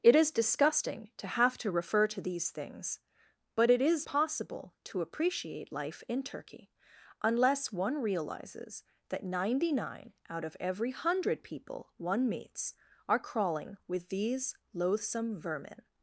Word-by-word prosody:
It 235 - +12
is 310 0 +7
disgusting 235 -2 +3
to - - -7
have 245 +1 +4
to 215 - -1
refer 190 +4 +3
to 210 -2 -6
these 175 -1 -1
things, - - -5 0.6
but 230 +1 +6
it 245 +1 +8
is 310 +2 +3
possible 305 +2 -1
to - - -4
appreciate 350 +4 -2
life - - -5
in 255 +3 -1
Turkey 275 - -11 0.5
unless 255 +5 +4
one 210 +10 0
realizes 185 -9 -4 0.3
that - - -3
ninety 210 - +1
nine 260 -6 -3 0.2
out 165 0 -5
of 160 - -7
every 185 +7 -1
hundred 345 +7 +1
people - - -10
one 195 +9 +1
meets - - -3 0.3
are - - +5
crawling 190 -3 -2
with 180 0 -4
these 245 +7 -1 0.2
loathsome 210 +4 0
vermin. 155 -3 -7
225 Hz, 140 wpm, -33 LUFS, 185-270 Hz, 0.6 s, It